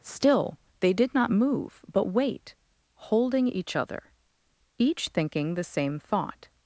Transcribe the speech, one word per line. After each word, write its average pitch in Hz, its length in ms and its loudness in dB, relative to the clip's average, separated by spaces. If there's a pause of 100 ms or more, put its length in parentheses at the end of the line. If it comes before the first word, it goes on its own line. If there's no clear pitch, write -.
Still - 560 0 (220)
they 185 140 2
did 233 200 2
not 254 180 2
move, 226 600 0
but 196 140 2
wait, 240 500 -2 (400)
holding 254 520 0
each 185 300 -4
other, - 380 -6 (680)
each 269 300 0
thinking 156 460 -2
the 175 80 -4
same 147 360 -4
thought. - 500 -6 (160)